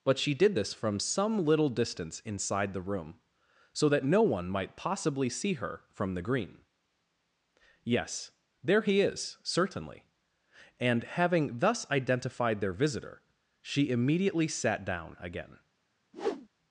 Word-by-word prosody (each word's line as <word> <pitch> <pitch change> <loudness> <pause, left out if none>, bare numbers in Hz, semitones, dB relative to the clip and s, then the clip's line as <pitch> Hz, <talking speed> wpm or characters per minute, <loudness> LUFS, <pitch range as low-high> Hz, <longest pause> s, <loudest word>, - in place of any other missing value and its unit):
But 135 -1 +4
she 145 +2 +2
did 200 +9 +5
this - - -1
from 105 -3 -2
some 200 - +1
little 155 0 +5
distance 115 -9 -3
inside 100 -1 -2
the 95 - -5
room, 90 -4 -7 0.5
so 150 - +4
that 145 -2 +3
no 195 +11 +6
one 100 - +2
might 95 -1 -4
possibly 155 -10 -1
see 190 +11 -1
her 140 - -8
from 95 -3 -4
the 90 - -4
green. 115 - -4 1.2
"Yes; - - -2 0.3
there 210 +6 +5
he 200 -1 +4
is, - - -1
certainly," - - -2 0.7
and, 120 -1 +2
having 170 -4 +1
thus 225 - +2
identified 125 -4 0
their 100 -3 -1
visitor, 150 - -2 0.4
she 140 0 +1
immediately 160 +7 +2
sat 155 - -1
down - - -6
again. - - -11
130 Hz, 135 wpm, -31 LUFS, 105-165 Hz, 1.2 s, no